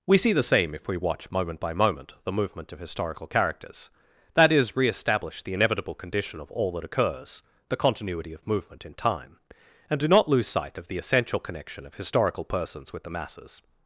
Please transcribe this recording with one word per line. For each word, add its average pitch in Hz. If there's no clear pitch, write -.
We 190
see 214
the 147
same 90
if -
we 95
watch 85
moment 85
by 82
moment 87
the 95
movement 95
of 76
historical 82
characters -
(that 160
is, 135
re 131
establish 107
the 95
inevitable 92
condition 90
of 71
all 98
that 82
occurs, -
the 127
continuity 90
of -
movement 98
in 78
time) 80
and 151
do 143
not 190
lose 127
sight -
of 85
the 90
essential 117
connection 76
of -
historical 95
persons 82
with 87
the 82
masses. -